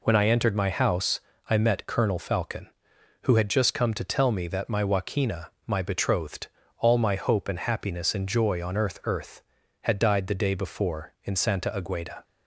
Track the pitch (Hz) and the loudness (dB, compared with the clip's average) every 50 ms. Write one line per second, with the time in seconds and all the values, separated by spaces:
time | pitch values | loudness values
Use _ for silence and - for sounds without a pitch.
0 | _ - 110 104 104 107 117 117 - 117 101 104 98 95 - - 131 127 90 92 | _ 4 4 4 4 4 2 4 2 2 2 2 0 0 0 2 2 2 2 0
1 | - - - - _ _ _ _ _ - 113 107 110 113 101 - - - - - | -2 -4 -6 -6 _ _ _ _ _ 0 0 2 4 2 0 0 -4 -4 0 0
2 | 117 104 92 87 - - 110 92 85 _ - 85 87 - _ _ _ _ _ _ | 0 2 0 -2 -2 -2 -2 -2 -2 _ -10 -12 -12 -14 _ _ _ _ _ _
3 | _ _ _ _ - - 117 113 107 98 - 135 123 - - - 123 117 107 - | _ _ _ _ 2 4 4 4 4 2 2 2 2 2 0 0 0 0 0 -2
4 | 95 - - - 139 127 110 95 87 85 95 95 - - 107 104 104 98 98 95 | -4 -4 0 0 2 2 2 0 -2 -2 -4 -4 -4 -2 -2 0 2 2 0 0
5 | - - - 143 139 113 87 78 80 - _ _ _ - 107 95 90 - 92 - | 0 -2 -2 -2 -2 -2 -2 -6 -8 -14 _ _ _ -4 -2 -2 -2 -2 -2 -2
6 | - - 110 90 80 76 - - - - _ _ _ _ _ _ - 117 123 120 | 0 0 0 0 0 -6 -10 -12 -14 -14 _ _ _ _ _ _ 2 4 4 4
7 | 117 104 98 95 - - 117 101 - - 90 87 - - 113 - - 101 87 87 | 2 2 0 0 0 0 0 0 0 -2 -6 -4 -2 -4 -4 -2 -2 -4 -4 -2
8 | 85 - - 98 95 95 98 117 113 107 92 87 87 90 92 104 110 95 - - | -4 -4 -2 -2 -4 0 0 2 2 2 0 -2 -2 -2 -2 0 -2 -2 -4 -6
9 | - 113 98 87 - - - - _ _ _ _ _ _ _ _ - - 107 98 | -4 -2 -2 -2 -4 -10 -18 -20 _ _ _ _ _ _ _ _ -2 -2 0 2
10 | 117 107 101 101 95 92 101 92 107 98 98 92 98 - - - 104 90 80 78 | 2 4 4 2 2 -2 -2 0 2 0 0 0 -4 -6 -2 -2 -2 -2 -2 -4
11 | 78 - _ _ _ 101 98 - - 113 98 95 - 104 - 101 90 87 92 85 | -8 -12 _ _ _ -4 -2 0 0 0 0 0 -2 -4 -4 -4 -4 -4 -6 -6
12 | 82 - - - - _ _ _ _ | -6 -8 -12 -14 -16 _ _ _ _